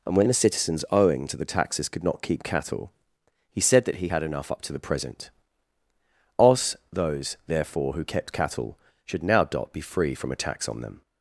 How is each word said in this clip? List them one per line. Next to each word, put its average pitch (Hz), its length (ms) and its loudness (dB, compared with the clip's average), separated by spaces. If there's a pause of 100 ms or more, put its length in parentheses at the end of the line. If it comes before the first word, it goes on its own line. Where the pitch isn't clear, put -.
And 92 120 2
when 101 100 6
the 127 60 4
citizens - 580 2
owing 82 360 4
to - 100 -8
the 64 80 -4
taxes - 440 -2
could - 140 -8
not - 180 -2
keep - 220 -2
cattle, - 480 -6 (600)
he 101 100 -4
said 127 240 6
that - 100 -2
he 90 140 -4
had 82 160 0
enough 73 280 -6
up - 120 -6
to - 100 -10
the 71 60 -6
present; - 520 -4 (1080)
os 127 380 6 (140)
those 78 460 -2 (100)
therefore 76 460 -2
who 78 120 -4
kept - 280 -6
cattle - 460 -4 (260)
should 82 180 -6
now 95 220 4
dot - 280 -4
be 80 80 -6
free 76 340 0
from - 160 -8
a 65 60 -6
tax - 320 -6
on 57 120 -8
them. 52 200 -12 (200)